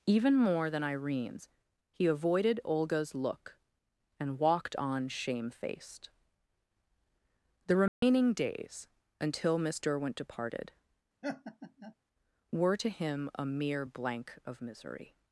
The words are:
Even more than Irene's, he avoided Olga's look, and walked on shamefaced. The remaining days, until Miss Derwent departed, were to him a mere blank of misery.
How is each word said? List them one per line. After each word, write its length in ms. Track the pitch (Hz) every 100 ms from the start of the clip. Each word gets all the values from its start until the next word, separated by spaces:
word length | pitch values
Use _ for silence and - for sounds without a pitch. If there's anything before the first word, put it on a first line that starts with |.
| -
Even 280 | 214 254
more 360 | 277 226 170 160
than 120 | 151
Irene's, 640 | 147 143 139 135 117 - - _ _ _ _
he 160 | _ 175
avoided 520 | 147 170 180 220 226
Olga's 480 | - 156 156 156 151
look, 460 | 135 131 - - - _ _ _ _ _ _
and 200 | 139 135
walked 360 | 151 170 - -
on 300 | 139 135 131
shamefaced. 1000 | - - 123 117 - - - - - - _ _ _ _ _ _ _ _ _ _ _ _ _ _ _ -
The 80 |
remaining 580 | 180 196 _ 247 254 247
days, 540 | 208 127 - - - - _ _ _
until 400 | 156 - 170 165
Miss 200 | 156 -
Derwent 380 | 151 147 139
departed, 560 | - 131 - 117 - - _ _ _ _ _ 285 - 226 - 170 _ 214 - _ _ _ _ _
were 280 | 160 180 202
to 140 | 226
him 380 | 190 160 143 139 -
a 80 |
mere 400 | 139 139 147 143
blank 540 | 131 131 123 120 120 -
of 160 | - 127
misery. 540 | 120 107 67 65 - _ _